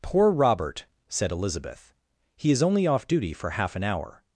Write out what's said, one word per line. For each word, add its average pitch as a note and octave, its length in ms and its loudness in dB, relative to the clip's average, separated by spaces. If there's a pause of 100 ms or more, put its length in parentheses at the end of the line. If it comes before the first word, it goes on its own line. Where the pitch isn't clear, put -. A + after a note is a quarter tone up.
"Poor G#3 300 4
Robert!" A2+ 560 0 (200)
said F#2 240 -2
Elizabeth. E2+ 600 -6 (420)
"He - 140 0
is C#3 140 4
only F#3+ 240 2
off C#3 180 0
duty A2+ 280 -2
for - 180 -6
half F#2+ 240 -4
an F#2 80 -4
hour." F2+ 400 -6 (120)